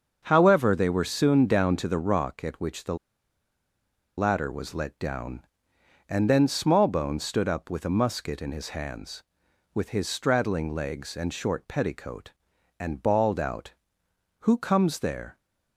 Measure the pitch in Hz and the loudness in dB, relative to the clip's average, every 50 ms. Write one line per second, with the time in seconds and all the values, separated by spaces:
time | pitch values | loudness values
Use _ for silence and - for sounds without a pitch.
0 | _ _ _ _ _ - 156 160 170 190 196 165 127 107 98 82 98 90 90 92 | _ _ _ _ _ 4 6 8 8 8 6 6 4 2 4 4 2 2 2 0
1 | 85 - - - 147 143 143 139 131 101 104 101 95 92 90 85 - 90 90 85 | 0 -2 -2 2 2 4 6 6 6 4 4 4 4 2 2 0 0 -2 -2 -2
2 | 82 101 104 85 71 64 - - - 80 - _ 90 82 - - - - 85 85 | 0 0 0 0 0 -4 -6 -8 -10 -10 -6 _ -6 -6 -6 -8 -8 -6 -6 -6
3 | _ _ _ _ _ _ _ _ _ _ _ _ _ _ _ _ _ _ _ _ | _ _ _ _ _ _ _ _ _ _ _ _ _ _ _ _ _ _ _ _
4 | _ _ _ - 101 104 101 85 78 67 62 69 65 - - 82 76 71 _ _ | _ _ _ -2 0 0 0 0 -2 -4 -6 -8 -10 -8 -6 -6 -6 -6 _ _
5 | - 76 67 64 60 62 64 60 _ _ _ _ _ _ _ _ _ _ _ _ | -8 -6 -6 -6 -8 -10 -12 -12 _ _ _ _ _ _ _ _ _ _ _ _
6 | _ _ 101 101 104 107 135 139 143 135 - - - 151 165 196 208 147 95 82 | _ _ 0 0 4 4 6 4 4 4 2 -2 2 4 4 4 4 2 2 -2
7 | 73 71 73 76 - - - 113 98 95 85 78 _ - 90 78 - 90 90 104 | -2 -2 -4 -4 -6 -2 -2 -2 0 0 -2 -4 _ -6 -8 -4 -2 -2 0 0
8 | 123 120 - - _ - 73 - 80 71 71 76 76 - - 80 73 69 62 55 | 0 0 -2 -6 _ -8 -8 -8 -8 -8 -8 -8 -10 -10 -10 -8 -8 -8 -10 -12
9 | 53 - - - _ _ _ _ _ _ _ _ _ _ _ 107 95 - - 104 | -14 -16 -18 -18 _ _ _ _ _ _ _ _ _ _ _ -6 -4 -2 -4 -4
10 | 82 - - - - 139 127 123 117 110 95 82 80 78 76 78 73 69 76 71 | -4 -4 -6 -4 0 2 2 2 2 0 -2 -2 -2 -4 -4 -4 -6 -6 -8 -10
11 | 71 - - 76 85 90 - - - 107 87 - _ - - 151 123 - - - | -12 -12 -8 -6 -6 -6 -6 -4 -2 -2 -2 -2 _ -8 -6 -4 -4 -4 -6 -8
12 | - 69 60 - _ - _ _ _ _ _ _ _ _ _ _ 87 85 76 67 | -14 -14 -14 -14 _ -20 _ _ _ _ _ _ _ _ _ _ -6 -6 -6 -2
13 | - 110 104 110 110 110 98 82 76 67 60 55 _ - _ _ _ _ _ _ | 0 2 2 4 2 2 0 -2 -4 -4 -6 -8 _ -18 _ _ _ _ _ _
14 | _ _ _ _ _ _ _ _ - 214 233 233 - - 196 190 190 170 151 - | _ _ _ _ _ _ _ _ 0 0 0 0 0 0 2 4 4 2 0 -2
15 | - 85 69 62 60 58 - _ _ _ _ _ _ _ _ | -4 -4 -4 -6 -10 -14 -18 _ _ _ _ _ _ _ _